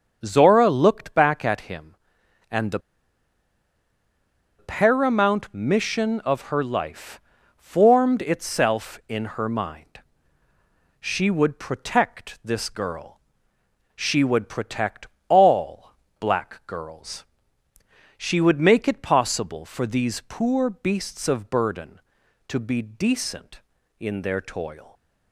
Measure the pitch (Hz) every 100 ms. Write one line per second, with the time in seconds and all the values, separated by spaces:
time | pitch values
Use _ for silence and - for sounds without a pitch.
0 | _ _ 107 101 160 220 233 127 180 -
1 | - - 147 151 123 107 - 87 78 _
2 | _ _ _ _ _ 113 110 101 _ _
3 | _ _ _ _ _ _ _ _ _ _
4 | _ _ _ _ _ _ - - 214 262
5 | 269 220 202 208 - 101 113 214 - -
6 | 220 226 131 135 - 147 127 117 78 -
7 | - - _ _ _ _ _ 170 214 254
8 | 254 247 156 165 - - 117 110 - -
9 | - 110 110 - 110 117 87 78 _ -
10 | _ _ _ _ _ _ _ _ _ _
11 | - - 196 170 151 - - 135 - 240
12 | - - - - 107 113 - - 95 80
13 | - _ _ _ _ _ _ _ _ -
14 | - 151 135 120 101 - - - 107 -
15 | - _ _ 180 190 110 73 - - _
16 | _ _ 107 92 - - - 87 80 80
17 | - - _ _ _ _ _ _ _ _
18 | _ _ - 180 165 147 165 226 - -
19 | - 139 120 - 95 80 80 - 120 127
20 | 123 110 _ - 233 262 254 185 185 196
21 | - - - 127 101 127 113 90 78 87
22 | _ _ _ _ - 135 113 123 110 110
23 | 226 254 - 87 - - _ _ _ _
24 | 107 101 95 95 - 98 80 76 - _
25 | _ _ _